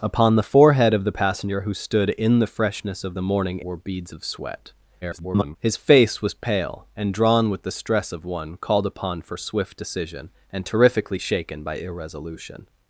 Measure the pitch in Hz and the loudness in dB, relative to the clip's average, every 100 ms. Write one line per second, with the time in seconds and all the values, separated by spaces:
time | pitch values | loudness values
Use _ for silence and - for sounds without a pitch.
0 | 110 - 113 113 - 139 151 135 117 107 | -2 2 4 4 4 8 8 8 4 4
1 | 98 - 98 98 101 98 101 98 - 110 | 0 0 -2 0 -4 -4 -4 -6 -2 0
2 | 98 - 110 120 107 - 107 - 101 92 | 2 0 4 4 2 0 -2 -2 -8 -6
3 | 95 90 95 98 92 90 90 90 98 92 | -8 -4 0 0 0 -4 -8 -8 -6 -8
4 | 85 80 - - 65 - - _ _ _ | -8 -12 -12 -10 -10 -10 -16 _ _ _
5 | 87 85 87 98 73 78 117 - - 139 | -10 -8 0 0 0 -2 -2 -2 6 6
6 | 113 - 104 - - 101 76 - - - | 6 0 -6 -4 -4 -2 -2 -8 -16 -6
7 | 104 95 113 117 113 95 - - - 110 | -4 2 4 4 2 -2 -6 -8 -2 -2
8 | - 85 87 85 78 87 - 104 98 - | -2 -10 -8 -8 -8 -12 0 0 0 -6
9 | 95 87 - 90 - 107 87 - - 92 | -6 -6 -8 -10 -4 -4 -4 -8 -8 -6
10 | 80 76 - _ _ 98 92 110 123 - | -6 -10 -16 _ _ -10 -4 6 6 6
11 | - 95 - 98 - 76 80 76 90 85 | -4 -6 -2 -2 -2 -8 -6 -6 -8 -10
12 | 78 73 80 82 - - - _ | -10 -10 -10 -12 -14 -16 -18 _